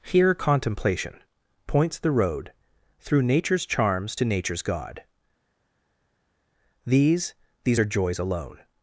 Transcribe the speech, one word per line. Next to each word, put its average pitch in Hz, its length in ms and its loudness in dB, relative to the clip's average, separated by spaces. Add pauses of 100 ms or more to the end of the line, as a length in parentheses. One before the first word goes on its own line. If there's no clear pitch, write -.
Here 185 300 2
contemplation 113 840 -2 (480)
points 160 320 0
the 160 120 0
road 87 420 0 (480)
Through 139 220 2
nature's 165 420 0
charms 101 500 -2
to 127 100 0
nature's 92 360 -2
God! 82 420 -6 (1800)
These, 143 480 2 (300)
these 120 160 2
are 110 80 2
joys 95 320 -2
alone! 87 420 -6 (220)